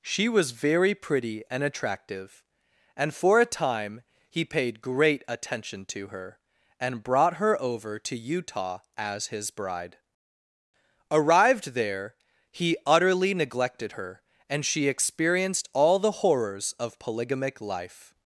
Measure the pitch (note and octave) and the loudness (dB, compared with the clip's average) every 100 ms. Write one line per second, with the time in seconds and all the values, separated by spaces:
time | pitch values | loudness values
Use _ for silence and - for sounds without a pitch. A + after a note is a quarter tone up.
0 | - - A3 A3+ C#3+ A#2 D3 E3 F#3+ G3+ | -6 -2 2 4 2 0 2 4 4 0
1 | - C#3+ A#2 G#2+ - B2+ C#3+ - A#2 G2 | -2 -2 -2 -8 -6 -4 -2 -2 -4 -4
2 | - G2 F#2+ - _ _ _ _ _ - | -8 -10 -10 -20 _ _ _ _ _ -4
3 | D3+ - F3+ A3 A#3 - D3 A2+ G#2 A2 | -4 2 4 6 4 2 0 0 -4 -10
4 | _ _ _ E3 D#3+ D#3+ B2 A2 C3 B2+ | _ _ _ -6 -2 0 -2 -4 -6 2
5 | D#3 C#3+ - A#2+ - A#2+ - G2 F#2+ G2+ | 2 2 -6 -10 -6 -8 -8 -14 -12 -12
6 | G2 G2 F#2 _ _ _ _ _ B2 A#2+ | -10 -12 -12 _ _ _ _ _ -6 -6
7 | A2+ C3 E3+ E3+ G#3+ G3+ B2+ A#2 G#2+ G#2+ | 0 4 4 2 0 0 -2 -4 -8 -10
8 | - B2 A2+ F3 D#3+ G#2+ F#2 F2+ _ - | -8 -8 -4 -6 -4 -6 -6 -8 _ -8
9 | G#2 G2+ - G#2+ G#2 - F#2+ F2 F2 _ | -6 -6 -6 -6 -8 -8 -6 -6 -10 _
10 | _ _ _ _ _ _ _ _ _ _ | _ _ _ _ _ _ _ _ _ _
11 | _ D3+ D3+ E3+ A#3 B3 - A#2+ G#2+ G2 | _ 2 6 6 6 4 -2 -2 -2 -4
12 | G2+ _ _ _ _ - E3+ E3 - E3 | -10 _ _ _ _ -4 -2 0 4 6
13 | F#3 F#3 F#3+ F#3+ C#3 A#2+ B2 - A2 - | 6 2 0 0 -2 -2 -4 -4 -12 -10
14 | F#2 F#2 _ _ _ D3 C#3 D#3+ C#3 C3 | -12 -14 _ _ _ -4 -2 0 0 0
15 | - - D#3+ F3+ F#3+ F#3 - C3+ D#3 F#3+ | -4 0 0 2 0 -4 -4 2 4 4
16 | G#3+ - G3 C3+ G#2+ G2 - - A#2+ - | 2 2 2 2 0 -6 -8 -6 -8 -6
17 | - A2+ A#2+ C3+ C3+ - G#2 F#2 F2+ - | -8 -6 -4 -4 -4 -6 -8 -8 -8 -16
18 | - _ _ | -20 _ _